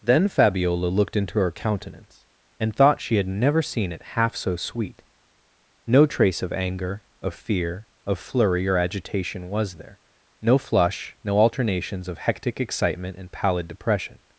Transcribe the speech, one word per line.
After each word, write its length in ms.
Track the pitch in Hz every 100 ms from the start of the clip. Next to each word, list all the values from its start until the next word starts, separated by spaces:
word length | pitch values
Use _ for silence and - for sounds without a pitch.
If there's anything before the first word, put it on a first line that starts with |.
Then 260 | 107 139 190
Fabiola 600 | - 113 92 87 87 90
looked 280 | 95 101
into 220 | 107 98 107
her 140 | 90
countenance, 720 | - 110 101 - - - _ _ _ _ _
and 160 | 110
thought 240 | 107 139 -
she 160 | - 107
had 100 | 95
never 340 | 98 127 156
seen 300 | - - 92
it 100 | 82
half 340 | - - 113
so 200 | - -
sweet. 480 | 87 - 120 107 - _ _ _ _ _ _ _ _
No 200 | - 127
trace 360 | 151 - 101 -
of 100 | 92
anger, 520 | 90 92 92 90 104 _ _
of 140 | 95
fear, 520 | - - 98 85 92 - _ -
of 120 | 98
flurry, 480 | - 127 104 90 95
or 120 | 92
agitation 720 | 90 98 - 98 90 92 90
was 260 | 104 101 87
there; 240 | - - _ _ _ _
no 180 | 113 135
flush, 600 | - 98 90 - - -
no 160 | 104 101
alternations 680 | 113 - 117 92 - 95 90
of 100 | 85
hectic 420 | - 113 127 -
excitement 580 | 123 - 92 85 90 92
and 120 | 92
pallid 380 | - 101 90 82
depression. 520 | 85 - 101 - - _